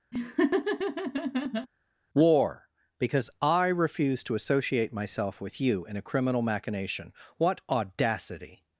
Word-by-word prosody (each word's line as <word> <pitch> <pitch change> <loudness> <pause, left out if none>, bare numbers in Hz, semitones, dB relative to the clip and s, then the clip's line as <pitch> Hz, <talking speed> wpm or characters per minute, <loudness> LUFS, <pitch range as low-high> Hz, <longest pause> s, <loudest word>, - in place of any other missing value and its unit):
"War! 155 0 +5 0.3
Because 125 +1 0
I 170 +5 +4
refuse 155 -7 +1
to 120 - -2
associate 125 -1 +1
myself 100 -2 -3
with 100 +7 -9
you 105 -10 +1
in 105 -1 -9
a 100 - -6
criminal 130 -2 0
machination! 105 -3 -3 0.2
What 175 +3 +2
audacity!" 95 -6 -2
125 Hz, 100 wpm, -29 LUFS, 105-145 Hz, 0.3 s, War